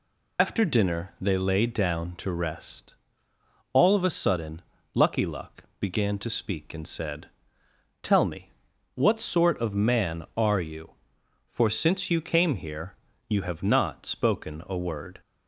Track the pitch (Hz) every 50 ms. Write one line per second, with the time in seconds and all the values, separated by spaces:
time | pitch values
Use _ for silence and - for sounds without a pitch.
0 | _ _ _ _ _ _ _ - 190 - - - 220 160 - 117 98 92 85 85
1 | 87 - _ _ 95 101 95 95 92 95 95 98 117 120 117 - 98 90 85 82
2 | 85 87 87 - - 98 87 85 85 80 82 - - - - - _ - _ _
3 | _ _ _ _ _ _ _ _ _ _ _ _ _ _ _ 131 160 185 208 196
4 | 175 180 - - - 110 92 85 80 78 80 87 - _ _ _ _ _ _ 117
5 | 143 - - - 101 85 76 69 - - _ - - _ _ _ - 95 - 107
6 | 104 101 104 98 - 90 - - - - 92 76 - _ - 80 80 - - -
7 | 82 76 73 78 - - _ _ _ _ _ _ _ _ _ _ _ _ _ _
8 | - - 202 180 120 87 78 85 - _ _ _ _ _ _ _ _ _ _ -
9 | 131 190 226 - - - - 175 170 175 160 - 120 107 101 101 104 117 123 117
10 | 98 82 82 82 - _ _ - 110 107 104 98 85 78 78 78 80 - _ _
11 | _ _ _ _ _ _ _ _ _ _ _ - 117 107 - - - 160 190 -
12 | - - 170 165 - - - 165 180 175 123 85 78 78 76 76 82 95 - _
13 | _ _ _ _ _ _ 107 101 85 90 85 78 92 101 123 131 101 78 69 -
14 | - - - - - 113 101 90 - 78 76 78 - - 95 90 90 87 80 73
15 | 78 90 98 - _ _ _ _ _